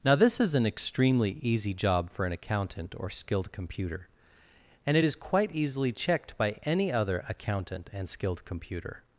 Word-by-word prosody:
Now 140 0 +8
this 230 - +7
is 210 -12 +3
an 125 -4 +5
extremely 120 -1 +2
easy 110 -5 0
job 90 -3 +2
for 100 - -3
an 90 - -2
accountant 90 -2 -4
or 95 - -7
skilled 95 -3 -1
computer, 90 -1 -7 0.8
and 145 +2 +4
it 160 - +7
is 155 -3 +4
quite 195 +4 +1
easily 135 -4 0
checked 170 +7 -1
by 105 -2 +1
any 180 +5 +2
other 100 - 0
accountant 95 -3 -5
and 95 -2 -7
skilled 90 -2 -2
computer. 85 -1 -9
105 Hz, 170 wpm, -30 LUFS, 90-140 Hz, 0.8 s, Now